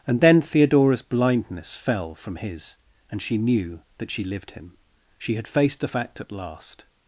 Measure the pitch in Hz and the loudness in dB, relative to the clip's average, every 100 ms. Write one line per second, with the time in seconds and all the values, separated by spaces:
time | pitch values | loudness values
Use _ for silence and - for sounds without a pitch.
0 | - 120 165 165 - 156 147 147 135 123 | -2 4 6 6 4 4 6 6 4 2
1 | - 120 123 123 - 87 - - - 107 | -2 0 2 2 -2 -12 -12 -8 -4 -2
2 | 82 78 - 87 107 80 - - _ _ | -4 -10 -12 -10 -10 -10 -14 -20 _ _
3 | _ 107 - 110 117 117 87 82 _ - | _ -10 -4 -2 2 0 -2 -10 _ -14
4 | - - 95 98 - - 87 _ _ _ | -10 -8 -6 -8 -10 -18 -20 _ _ _
5 | _ _ - 110 110 143 143 - - 127 | _ _ -4 -4 -2 0 0 0 -4 -4
6 | 120 - - 101 87 78 - - _ _ | -6 -10 -12 -10 -10 -12 -18 -20 _ _